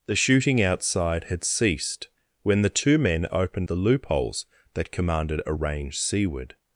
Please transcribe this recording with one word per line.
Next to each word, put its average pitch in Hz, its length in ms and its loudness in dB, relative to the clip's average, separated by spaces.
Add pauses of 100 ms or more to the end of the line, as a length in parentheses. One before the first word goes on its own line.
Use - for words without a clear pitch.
The 107 80 -2
shooting 131 460 4
outside 90 640 0
had 87 180 -6
ceased - 640 -2 (340)
when 101 200 4
the 98 80 2
two 147 260 2
men 87 340 0
opened 90 380 -2
the 85 100 -2
loopholes 87 720 0 (280)
that - 180 -6
commanded 80 540 -2
a 78 80 -4
range 76 460 -4
seaward. 80 580 -4 (180)